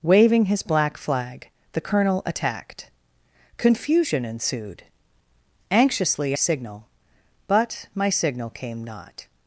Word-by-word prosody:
Waving 220 +6 +6
his 205 0 -1
black 155 -1 0
flag, 125 -3 -5 0.3
the 160 - -2
Colonel 195 0 +1
attacked. 170 - -5 0.7
Confusion 235 - +2
ensued. 110 -3 -5 0.9
Anxiously 185 - +2
signal, 120 -9 -2 0.6
but 220 +4 +1
my 200 0 0
signal 125 -10 -1
came 115 -3 -9
not. 110 -3 -14
160 Hz, 100 wpm, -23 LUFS, 125-205 Hz, 0.9 s, Waving